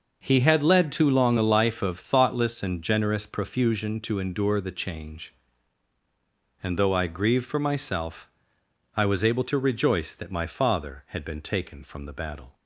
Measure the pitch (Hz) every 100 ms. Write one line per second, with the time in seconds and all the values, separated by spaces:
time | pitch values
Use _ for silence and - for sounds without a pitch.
0 | _ _ - 135 135 156 147 185 160 -
1 | 151 131 123 120 110 107 113 - 95 90
2 | - 135 123 120 117 - 95 87 80 110
3 | 104 107 - - 95 127 120 107 107 110
4 | - 101 92 92 101 104 92 - - 80
5 | 78 78 - _ _ _ _ _ _ _
6 | _ _ _ _ _ _ 95 87 98 92
7 | 90 82 107 123 123 151 147 139 - 90
8 | 82 - - _ _ _ _ _ _ -
9 | 101 98 110 117 123 139 135 113 143 101
10 | 95 - 87 90 82 - 131 92 73 67
11 | _ 90 76 78 - 98 82 73 73 73
12 | 71 71 78 73 - _